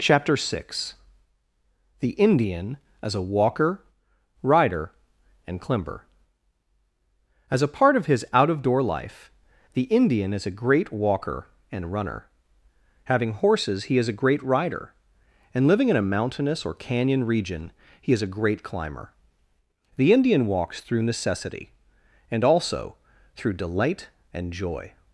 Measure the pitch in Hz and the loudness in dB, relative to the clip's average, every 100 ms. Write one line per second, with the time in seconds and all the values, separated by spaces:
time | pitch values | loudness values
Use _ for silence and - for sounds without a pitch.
0 | - 143 - 143 - - - - - - | 4 2 4 -2 -2 -6 -8 -10 -10 -14
1 | - _ _ _ _ _ _ _ _ _ | -20 _ _ _ _ _ _ _ _ _
2 | 123 - 208 160 107 87 98 139 _ _ | -6 2 4 4 2 -4 -8 -10 _ _
3 | - 98 92 101 107 - 156 196 _ _ | -6 -4 -2 2 2 2 -2 -2 _ _
4 | _ _ _ _ 131 156 135 85 78 _ | _ _ _ _ 2 4 4 -2 -8 _
5 | _ _ _ _ - 90 - 120 78 - | _ _ _ _ -10 -10 -2 -4 -4 -12
6 | _ _ _ _ _ _ _ _ _ _ | _ _ _ _ _ _ _ _ _ _
7 | _ _ _ _ _ 131 147 - 269 269 | _ _ _ _ _ -2 -2 4 4 4
8 | 156 123 - 127 147 160 131 127 120 78 | 2 0 2 2 4 2 0 0 0 -4
9 | 90 - - _ _ _ _ 123 127 226 | -8 -16 -20 _ _ _ _ -4 2 4
10 | 240 113 95 101 101 98 120 143 - 110 | 4 2 0 -4 -6 -4 2 2 0 -2
11 | 104 98 - 64 - _ _ 98 85 104 | 0 0 -2 -8 -12 _ _ -10 -6 -6
12 | 92 55 _ _ _ _ _ _ _ _ | -6 -8 _ _ _ _ _ _ _ _
13 | - 127 113 104 202 214 - 98 - 127 | -2 0 0 0 2 2 0 -4 0 0
14 | 117 104 127 143 131 131 170 - - _ | 0 0 0 0 0 -2 -2 -8 -14 _
15 | _ _ _ _ _ 127 135 208 262 143 | _ _ _ _ _ 2 4 4 4 2
16 | 98 101 123 - 143 160 - - - 123 | 2 0 -2 -2 -4 -4 -6 -10 -4 0
17 | 131 135 113 113 92 85 80 _ _ _ | 2 0 2 0 -2 -8 -10 _ _ _
18 | - 117 101 98 110 104 - 90 78 65 | 0 0 0 -2 -2 -2 -6 -8 -8 -10
19 | - _ _ _ _ _ _ _ _ - | -16 _ _ _ _ _ _ _ _ 0
20 | 139 247 254 175 110 92 85 - - 117 | 4 4 6 2 2 0 -2 -8 -4 -2
21 | 117 117 107 90 - - - _ _ _ | 0 -2 -4 -4 -6 -12 -16 _ _ _
22 | _ _ _ 117 123 170 - 71 - - | _ _ _ 0 2 2 0 -8 -8 -16
23 | _ _ _ - 117 92 90 90 127 202 | _ _ _ -6 -4 -4 -4 -2 -2 -2
24 | - _ _ 85 90 87 92 71 - _ | -12 _ _ -8 -8 -6 -6 -8 -12 _
25 | _ | _